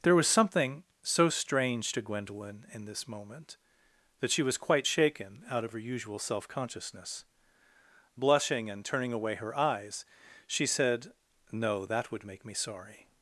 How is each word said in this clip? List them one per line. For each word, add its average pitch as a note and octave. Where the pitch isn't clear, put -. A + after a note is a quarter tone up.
There F3
was E3+
something D#3+
so E3+
strange B2+
to C3+
Gwendolen G#2
in G#2+
this G#2
moment G#2+
that B2
she -
was C3
quite C#3+
shaken G#2+
out A#2+
of A2+
her A2+
usual A2
self -
consciousness. -
Blushing C3
and G2+
turning B2+
away A2
her A2
eyes, A2+
she -
said, C3
"No, G#2+
that A2
would G#2+
make G2
me G#2+
sorry." F#2+